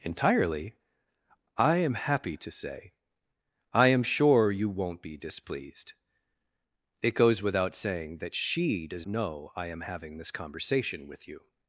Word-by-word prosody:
"Entirely, 80 -2 +1 0.8
I 160 +3 +5
am 165 -7 +2
happy 130 - -2
to - - -8
say. - - -7 0.8
I 125 +3 +8
am 130 -1 +5
sure 120 -4 +5
you 105 +2 -1
won't 90 -3 -5
be 80 - -12
displeased. 70 -1 -8 1.1
It 115 +1 +1
goes 115 -4 +5
without 95 -2 0
saying 85 -6 -4
that - - -8
she 130 - 0
does 85 +3 -10
know 100 -8 -5
I 90 - -6
am 85 -1 -9
having 80 -3 -10
this 80 - -7
conversation 85 - -3
with - - -17
you." - - -15
95 Hz, 145 wpm, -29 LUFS, 80-120 Hz, 1.1 s, I